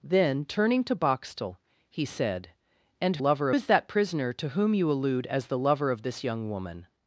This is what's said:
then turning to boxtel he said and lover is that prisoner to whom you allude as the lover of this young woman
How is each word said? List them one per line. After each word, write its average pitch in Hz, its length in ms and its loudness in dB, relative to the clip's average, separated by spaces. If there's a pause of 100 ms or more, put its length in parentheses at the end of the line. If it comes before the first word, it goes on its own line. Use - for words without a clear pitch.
then 151 420 2
turning 240 400 2
to 254 100 0
boxtel 127 640 -2 (300)
he - 180 -4
said 98 440 -2 (500)
and 185 180 0
lover 139 340 2
is 269 160 0
that - 240 2
prisoner 165 440 0
to 151 160 -6
whom 208 260 0
you 175 160 2
allude 135 340 0
as 135 220 -2
the 135 100 -2
lover 139 340 2
of 113 120 -4
this 127 200 -6
young 113 280 -4
woman 87 360 -8 (200)